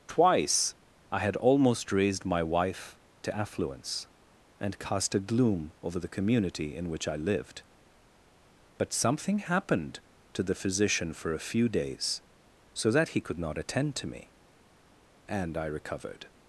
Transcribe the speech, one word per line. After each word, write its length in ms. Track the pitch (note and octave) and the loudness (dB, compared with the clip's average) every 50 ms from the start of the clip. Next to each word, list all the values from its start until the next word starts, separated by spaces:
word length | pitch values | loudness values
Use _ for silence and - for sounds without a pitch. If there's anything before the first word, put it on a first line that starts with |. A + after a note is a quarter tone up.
| _ | _
Twice 680 | - - - E3 F#3 E3+ G#2+ D2+ - - - - - - _ _ _ _ _ - - | -2 4 6 6 8 8 6 4 2 2 2 0 0 -4 _ _ _ _ _ -10 -4
I 80 | G2 F#2+ | -2 0
had 160 | G2+ G#2 F#2+ | 0 0 0
almost 560 | G2 A2+ B2 C#3 C#3+ C#3 B2 A#2 - - - | 4 6 6 8 8 6 6 4 2 -2 0
raised 340 | G2+ G2 G2 G2+ G2 F#2 - | 2 4 4 4 2 0 0
my 180 | F#2+ F2+ E2+ E2+ | 0 2 2 2
wife 540 | D#2+ E2 E2+ F2+ F#2+ F#2 - - - - - - - _ _ - | 2 2 2 2 2 -2 -6 -12 -16 -18 -20 -20 -20 _ _ -8
to 120 | - - | -6 -4
affluence 720 | G#2 G#2 - - - F2+ C#2 C2+ B1 - - - - - - - _ - _ - _ _ _ _ _ | -4 -4 -4 -2 -4 -4 -4 -4 -8 -10 -8 -8 -8 -10 -12 -20 _ -20 _ -20 _ _ _ _ _
and 180 | G2+ G2+ F#2+ | -6 -6 -6
cast 360 | - - - G#2+ G2 - - - | -6 -6 -2 -2 -2 0 0 0
a 60 | G#2 | -2
gloom 540 | G2 G2+ A2+ A#2+ B2+ A2+ G2 E2+ D2+ D#2+ - _ | 0 0 2 2 4 4 2 0 -4 -8 -12 _
over 180 | - F#2+ E2+ F#2 | -8 -6 -6 -4
the 80 | E2+ | -6
community 680 | F2 - - F#2+ G#2 B2 A#2+ G2 E2+ - - D#2+ D2 B1 | -6 -4 -2 2 2 2 2 2 0 -2 -4 -6 -6 -6
in 140 | D#2+ F2+ E2+ | -6 -6 -6
which 180 | D#2+ D#2 - | -4 -4 -4
I 80 | - D#2 | -4 -4
lived, 460 | D2+ D2+ F#2+ G#2 D2 - - - - - _ - _ _ _ _ _ _ _ _ _ _ _ _ _ _ _ _ _ - _ _ | -2 -2 0 0 -2 -2 -8 -16 -20 -20 _ -20 _ _ _ _ _ _ _ _ _ _ _ _ _ _ _ _ _ -20 _ _
but 160 | _ G2+ - - | _ -4 -4 -2
something 460 | - - A2+ C#3+ D3+ - - G3+ G#3 | 0 2 2 0 0 -2 -2 -2 -2
happened 600 | - - F3 F#3 - - E3 F#2+ D2+ C#2 - - - _ _ _ _ _ _ | -2 -2 -2 -2 0 0 0 0 0 -6 -10 -14 -20 _ _ _ _ _ _
to 100 | - G2 | -4 -2
the 120 | F#2 F2+ | 0 -2
physician 580 | - - G2 F#2 F#2+ G#2 G2 - - F2 E2 D#2 | -2 -2 -2 2 2 2 2 2 -2 -2 -4 -6
for 200 | - - E2 D#2+ | -6 -4 -4 -4
a 60 | D#2 | -4
few 280 | - - - A2+ A#2+ | -6 -2 0 2 2
days 540 | A#2 G#2 F2+ D2 C2+ B1+ - - - - - - - _ _ _ - _ _ _ _ _ | 2 2 0 -2 -2 -6 -6 -4 -4 -4 -6 -10 -20 _ _ _ -20 _ _ _ _ _
so 160 | - - A2+ | 0 0 2
that 180 | A2+ D3+ D#3+ - | 4 4 2 2
he 100 | - - | -2 -4
could 180 | - - D#2+ | -4 -4 -6
not 200 | E2 E2+ D#2 D2+ | -4 -4 -6 -4
attend 380 | D#2 D2+ - - B2+ C#3+ D3+ C3 | -6 -8 -4 -2 -2 -2 -2 -4
to 120 | - - | -6 -8
me, 240 | - - - - - _ _ - _ _ _ _ _ _ _ _ _ - _ _ _ _ _ _ | -8 -10 -12 -16 -20 _ _ -20 _ _ _ _ _ _ _ _ _ -20 _ _ _ _ _ _
and 300 | - G#2 G2 F2+ E2 D2+ | -6 -4 -2 -2 -2 -2
I 80 | D#2+ D#2+ | -4 -4
recovered. 640 | D#2 D2+ D2+ - - - D2 - - G1+ - - - _ _ _ | -4 -6 -6 -8 -8 -10 -8 -10 -12 -14 -14 -18 -20 _ _ _